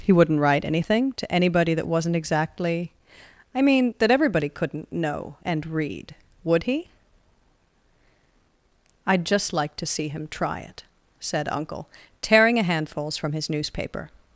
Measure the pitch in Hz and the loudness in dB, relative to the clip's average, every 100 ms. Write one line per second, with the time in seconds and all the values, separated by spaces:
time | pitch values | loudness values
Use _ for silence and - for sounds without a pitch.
0 | - 175 156 151 143 143 - 160 - 220 | 6 6 6 4 4 2 2 -2 0 0
1 | 269 - - 175 180 175 165 160 - 165 | 0 -4 -2 2 2 2 2 0 0 -2
2 | 165 170 156 156 160 - 175 170 175 _ | 0 -2 0 -2 -2 -4 -4 -4 -6 _
3 | _ - - - _ 254 277 262 247 - | _ -20 -20 -20 _ 0 4 4 2 2
4 | 220 262 294 170 147 - 151 147 - 170 | 2 4 4 2 -2 -4 -6 -6 -8 -4
5 | 156 - - 143 - 160 160 160 147 90 | -4 -4 -10 -10 -4 -4 -4 -4 -4 -8
6 | - - _ _ 165 165 240 285 359 _ | -14 -20 _ _ 0 2 2 -4 -6 _
7 | _ _ _ _ _ _ _ _ _ _ | _ _ _ _ _ _ _ _ _ _
8 | _ _ _ _ _ _ _ _ _ _ | _ _ _ _ _ _ _ _ _ _
9 | - 190 165 202 - 170 151 - 165 - | 0 0 2 0 0 -2 -4 -6 -6 -4
10 | 151 156 151 - 151 160 - - _ _ | -4 -6 -10 -6 -4 -4 -10 -20 _ _
11 | _ _ - 160 143 - - - 160 - | _ _ -6 -4 -4 -4 -6 -10 -12 -20
12 | - _ - 220 226 240 180 160 156 - | -20 _ 4 6 6 4 0 -2 -2 -6
13 | 147 - 151 156 - 151 151 - - - | -6 -4 -4 -4 -4 -4 -4 -6 -8 -8
14 | - - _ | -12 -20 _